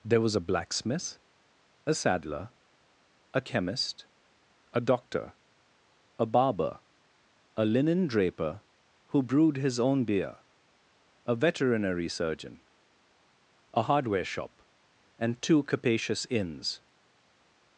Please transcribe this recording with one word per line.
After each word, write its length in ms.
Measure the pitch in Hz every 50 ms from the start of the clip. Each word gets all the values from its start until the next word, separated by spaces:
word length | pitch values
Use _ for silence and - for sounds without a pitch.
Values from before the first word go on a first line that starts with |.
| _
There 180 | 107 117 113
was 140 | 113 113 104
a 60 | 101
blacksmith, 760 | 85 90 92 85 82 _ - - - 107 131 180 - - - - _ _ _ _ _ _ _ _ _ _ _ _ _
a 80 | 151 156
saddler, 560 | - - - 92 87 76 78 73 73 95 113 _ _ _ _ _ _ _ _ _ _ _ _ _ _ _ _ -
a 60 | 131
chemist, 680 | - - - 110 92 87 110 131 - - - - - _ _ _ _ _ _ _ _ _ _ _ _ _ -
a 60 | 123
doctor, 540 | 123 127 127 120 _ _ - 87 53 - - _ _ _ _ _ _ _ _ _ _ _ _ _ _ _ _
a 80 | - 117
barber, 540 | 113 110 123 131 135 110 87 82 62 - - _ _ _ _ _ _ _ _ _ _ _ _ _ _ _
a 80 | - 110
linen 420 | 107 110 127 143 160 170 185 190
draper 540 | 151 117 107 95 87 - - 82 76 78 104 _ _ _ _ _ _ _ _ _
(who 160 | _ - 143 131
brewed 340 | 113 127 147 160 160 143
his 200 | 135 139 139 123
own 280 | 120 117 131 139 139 120
beer); 320 | 104 104 95 80 65 53 - _ _ _ _ _ _ _ _ _ _ _ _ _ _ _ _ _
a 80 | - 120
veterinary 720 | 117 147 165 170 - 143 127 117 110 104 95 90 87 87
surgeon, 540 | 82 - - 87 80 78 - - - - - _ _ _ _ _ _ _ _ _ _ _ _ _ _ _ _ _ _ _ _ _ _ -
a 100 | 120
hardware 460 | 110 - 143 147 135 117 98 92 80
shop, 360 | - - - 67 - _ _ _ _ _ _ _ _ _ _ _ _ _ -
and 220 | 117 117 117 -
two 220 | - - 165 147
capacious 640 | 143 - - 117 - 127 113 110 - - 110 - -
inns. 560 | - 127 110 98 82 78 67 - - - - _ _ _ _ _ _ _ _ _ _ _ _ _ _ _ _ _ _ _